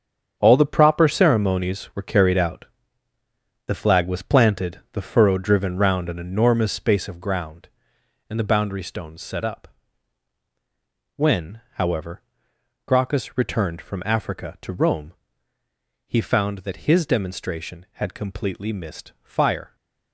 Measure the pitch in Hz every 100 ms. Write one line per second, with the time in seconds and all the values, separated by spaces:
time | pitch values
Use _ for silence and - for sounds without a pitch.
0 | _ _ _ _ 107 131 147 - 151 -
1 | 160 - 170 110 98 92 92 95 - -
2 | - 104 92 92 85 - - _ _ _
3 | _ _ _ _ _ _ - 101 107 90
4 | 87 90 - 135 113 98 90 - _ -
5 | - - 104 95 95 104 95 92 101 92
6 | 87 85 87 95 120 117 110 - - 101
7 | - 85 95 92 78 82 - _ _ _
8 | _ _ _ 113 104 107 104 95 90 -
9 | 80 82 - 90 110 - - _ _ _
10 | _ _ _ _ _ _ _ _ _ _
11 | _ - 151 98 80 113 _ - 90 82
12 | 78 87 _ _ _ _ _ _ - 127
13 | 127 135 - - 123 - 95 85 - 95
14 | 101 110 - 95 82 - - 95 160 85
15 | 78 _ _ _ _ _ _ _ _ _
16 | _ 117 - 113 101 101 98 - - 175
17 | 156 117 92 - - 82 - 85 - _
18 | 104 - 101 - 101 - 107 101 82 -
19 | - _ _ - 143 82 80 _ _ _
20 | _